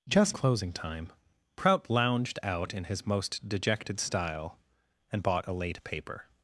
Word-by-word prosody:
Just 205 Hz, +1 st, +7 dB
closing 115 Hz, -, +1 dB
time 80 Hz, -2 st, -7 dB, 0.4 s
Prout 190 Hz, -7 st, +4 dB
lounged 120 Hz, +1 st, +3 dB
out 90 Hz, -1 st, -2 dB
in 95 Hz, -4 st, -6 dB
his 95 Hz, 0 st, -5 dB
most 100 Hz, 0 st, -1 dB
dejected 105 Hz, 0 st, 0 dB
style, 80 Hz, -5 st, -2 dB, 0.5 s
and 105 Hz, -4 st, -3 dB
bought 90 Hz, 0 st, +1 dB
a 95 Hz, -, -3 dB
late 90 Hz, -2 st, -4 dB
paper. -, -, -8 dB
100 Hz, 150 wpm, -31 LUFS, 90-120 Hz, 0.5 s, Just